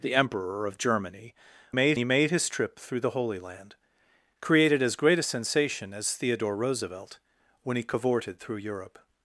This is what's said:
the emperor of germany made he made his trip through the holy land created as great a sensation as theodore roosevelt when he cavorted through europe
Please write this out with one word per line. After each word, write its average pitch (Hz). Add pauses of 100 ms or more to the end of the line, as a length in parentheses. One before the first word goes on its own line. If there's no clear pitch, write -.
the 123
emperor 104
of 101
germany 104 (360)
made 139
he 120
made 135
his 170
trip -
through -
the 117
holy 117
land 92 (640)
created 156
as 120
great 170
a 156
sensation 117
as 104
theodore 113
roosevelt 104 (460)
when 123
he 120
cavorted 117
through 110
europe 101 (240)